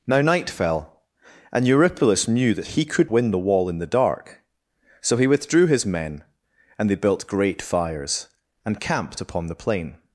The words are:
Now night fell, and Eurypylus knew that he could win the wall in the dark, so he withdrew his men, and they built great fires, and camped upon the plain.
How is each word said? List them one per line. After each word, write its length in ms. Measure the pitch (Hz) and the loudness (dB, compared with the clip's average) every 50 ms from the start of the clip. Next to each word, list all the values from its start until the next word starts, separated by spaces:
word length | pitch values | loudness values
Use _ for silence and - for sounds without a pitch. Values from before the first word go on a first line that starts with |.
| _ | _
Now 140 | - 131 139 | 2 2 2
night 280 | 143 160 175 180 - - | 4 2 2 0 -2 -6
fell, 520 | - - 95 82 80 78 76 - _ _ _ _ _ _ _ - - - _ _ | -4 -2 -2 0 0 -2 -4 -10 _ _ _ _ _ _ _ -20 -20 -20 _ _
and 160 | - 120 127 | -2 0 2
Eurypylus 600 | 123 131 139 170 180 - - 147 113 95 - - | 4 4 6 4 4 2 2 2 4 4 2 0
knew 260 | - 113 123 127 120 101 | 0 0 2 2 2 0
that 140 | 87 85 - | 0 -4 -4
he 160 | - - 156 | -2 -2 -2
could 260 | 147 - - 165 - | 0 0 0 0 2
win 200 | 110 117 120 113 | 2 0 2 2
the 80 | 98 92 | -2 0
wall 300 | 90 98 98 95 92 92 | 0 2 2 2 0 -2
in 100 | 85 82 | -4 -6
the 80 | 85 | -4
dark, 560 | 78 - 123 131 101 67 - - - - _ _ _ _ _ _ _ _ _ _ _ _ _ | -2 0 2 2 2 0 -4 -10 -20 -20 _ _ _ _ _ _ _ _ _ _ _ _ _
so 160 | - - 120 | -2 -2 2
he 100 | 117 131 | 2 4
withdrew 400 | 131 143 139 - - 151 165 180 | 2 2 0 0 2 4 4 4
his 180 | 165 147 120 - | 4 2 0 0
men, 380 | 101 90 82 80 78 76 73 - _ _ _ _ _ _ _ _ _ _ | -2 -4 -4 -4 -6 -10 -12 -16 _ _ _ _ _ _ _ _ _ _
and 120 | - 107 104 | -2 0 0
they 60 | 98 | 0
built 320 | - - 101 95 - - | 2 2 0 0 0 -4
great 340 | - 104 98 98 98 87 - | -4 -2 0 0 0 -2 -4
fires, 680 | - - - 87 85 82 80 73 71 71 - - - _ _ _ _ _ _ _ _ | -6 -4 -2 -2 -2 -2 -4 -8 -6 -6 -8 -8 -8 _ _ _ _ _ _ _ _
and 160 | 110 107 - | -6 -6 -6
camped 400 | - - 170 131 - - - - | -4 -4 -4 -4 -4 -8 -10 -12
upon 260 | 95 - - 90 85 | -14 -8 -6 -6 -6
the 80 | 82 82 | -6 -10
plain. 400 | - - 117 107 92 82 76 - _ _ _ | -6 -4 -4 -4 -4 -4 -10 -14 _ _ _